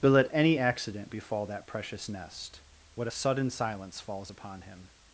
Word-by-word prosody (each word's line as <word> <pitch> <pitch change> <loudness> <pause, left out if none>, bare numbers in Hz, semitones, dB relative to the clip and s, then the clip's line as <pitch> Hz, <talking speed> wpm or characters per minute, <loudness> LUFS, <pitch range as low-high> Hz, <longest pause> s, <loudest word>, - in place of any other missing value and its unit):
But 135 - +9
let 135 -1 +9
any 155 0 +7
accident 120 -5 0
befall 110 -1 -4
that 105 -1 -8
precious - - -7
nest, 75 +4 -10 0.3
what 120 0 -3
a - - -3
sudden 135 +2 +1
silence 105 -7 -4
falls 100 -1 -9
upon 95 -2 -13
him! 90 -1 -18
110 Hz, 175 wpm, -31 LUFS, 95-130 Hz, 0.3 s, But